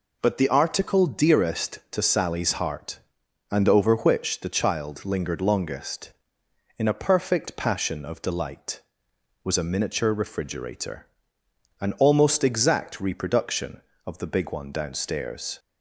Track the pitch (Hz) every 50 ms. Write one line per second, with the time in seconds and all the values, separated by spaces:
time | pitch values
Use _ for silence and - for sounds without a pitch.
0 | _ _ _ _ - 120 - - 131 - 123 139 156 165 - - 190 - - 190
1 | 185 151 107 - 147 165 160 117 90 82 80 - - - - - _ _ - 107
2 | 101 - - 107 92 87 85 87 87 - - - 90 78 71 - - - - -
3 | _ _ _ _ _ _ _ _ _ _ 101 104 98 101 98 104 95 110 113 110
4 | - 127 98 - - - - - - 90 - - - 107 87 78 73 73 76 -
5 | - 95 95 95 90 82 85 - 92 104 104 98 90 78 71 65 - - - -
6 | - - _ _ _ _ _ _ _ _ _ _ _ _ _ - 110 110 107 -
7 | - - 190 175 - - 185 165 - - - - - 123 101 90 - - 82 76
8 | 71 71 82 - - - 85 87 80 69 71 - _ - - - _ _ _ _
9 | _ _ _ _ _ _ _ _ _ 95 - 92 82 85 90 98 107 - - -
10 | 117 110 107 104 101 - - - 76 67 - 67 64 62 60 _ - 50 53 -
11 | - _ _ _ _ _ _ _ _ _ _ _ _ _ _ _ 101 101 98 -
12 | 135 143 147 147 147 143 - - - 131 117 113 120 156 151 110 - - - -
13 | 98 98 90 - - 92 117 117 - - - - - 69 - - _ _ _ _
14 | _ - 85 - 92 80 - 98 87 - - 76 69 69 71 76 76 71 65 -
15 | - - 82 73 67 58 58 - - - - - _ _ _ _